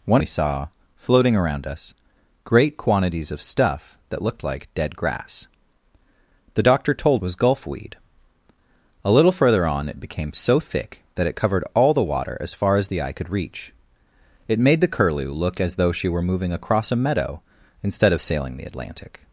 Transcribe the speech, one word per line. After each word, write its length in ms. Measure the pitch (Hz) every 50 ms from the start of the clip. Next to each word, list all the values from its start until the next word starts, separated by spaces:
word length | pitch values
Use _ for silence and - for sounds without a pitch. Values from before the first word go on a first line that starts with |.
| _
One 180 | - 107
we 100 | 135 -
saw, 400 | - - - 78 73 71 69 71 - _ _ _ _ _
floating 400 | _ - - 123 127 123 127 113
around 300 | 101 87 80 73 71 69
us, 300 | 71 69 - - - - _ _ _ _ _ _ _ _ _ _
great 320 | - 117 117 139 151 147
quantities 540 | - - 117 104 98 95 90 82 82 78 -
of 100 | 78 76
stuff 560 | - - - - 127 95 69 - - - - _ _ _
that 100 | - -
looked 220 | 90 113 123 - -
like 260 | 73 67 69 - _ _
dead 200 | 82 78 73 -
grass. 520 | - 87 78 58 - - - - - - _ _ _ _ _ _ _ _ _ _ _ _ _ _ _ _ _ _ _ _ _ _
The 80 | -
Doctor 340 | 104 127 127 131 - - 139
told 300 | - - 151 139 107
was 160 | 98 90 87
gulf 300 | - 123 123 135 - -
weed. 300 | - 69 - - - - - _ _ _ _ _ _ _ _ _ _ _ _ _ _ _ _ _ _ _ _ _
A 80 | 101
little 200 | 107 135 160 185
further 340 | 180 - 143 123 113 95 85
on 240 | 80 73 71 73 73
it 120 | - 69
became 320 | - - - - 78 76 -
so 260 | - - - 123 151
thick 440 | - - - - - - - _ _ _ _
that 100 | - 87
it 100 | 85 -
covered 280 | - - 101 98 90 76 - _
all 220 | 113 127 147 151
the 80 | 143 107
water 340 | 76 71 65 65 62 60 -
as 120 | - - -
far 240 | - 98 98 98
as 120 | 101 98 -
the 120 | 95 85
eye 120 | 71 67 -
could 180 | - 90 82
reach; 420 | 92 101 82 - - - - - _ _ _ _ _ _ _ _ _ _ _ _ _ _ _
it 120 | - 196 117
made 220 | 123 135 156 160
the 120 | 175 175 -
Curlew 380 | - 107 85 76 71 67 67
look 280 | 71 78 85 90 90 -
as 180 | 92 87 -
though 140 | - 90 87
she 180 | 87 - - 90
were 120 | 85 87
moving 320 | 87 90 92 90 92 90 87
across 380 | 85 - - 110 107 110 -
a 40 | 127
meadow 460 | 117 127 143 147 92 65 - - 78 _ _ _ _ _ _ _ _
instead 320 | - 101 - - - 101 85
of 80 | 78
sailing 360 | - - 82 73 67 65 62
the 80 | 65 -
Atlantic. 580 | - - 65 58 50 - - - - - - _ _